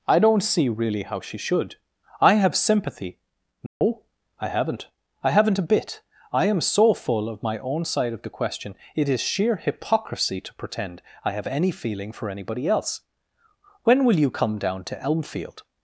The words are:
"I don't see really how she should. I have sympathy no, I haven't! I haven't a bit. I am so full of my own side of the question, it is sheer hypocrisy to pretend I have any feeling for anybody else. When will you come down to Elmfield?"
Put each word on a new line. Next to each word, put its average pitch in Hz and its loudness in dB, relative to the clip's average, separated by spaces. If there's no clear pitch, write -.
"I 156 4
don't 220 4
see 147 2
really 110 0
how 98 -6
she - -10
should. 131 -2
I 175 8
have 196 2
sympathy - 0
no, - -2
I 107 -4
haven't! 113 -4
I 135 2
haven't 196 2
a 175 -2
bit. - 0
I 139 2
am 202 0
so 220 4
full 110 -2
of 110 -8
my 110 -4
own 151 -4
side 123 -2
of 104 -12
the 107 -8
question, - -6
it 143 0
is 135 2
sheer 214 0
hypocrisy - -2
to - -14
pretend 90 -8
I 101 0
have 101 -4
any 160 0
feeling 104 -6
for 107 -6
anybody 110 -6
else. - -2
When 262 6
will 214 6
you 147 4
come 107 0
down 95 -2
to 98 -8
Elmfield?" 143 -4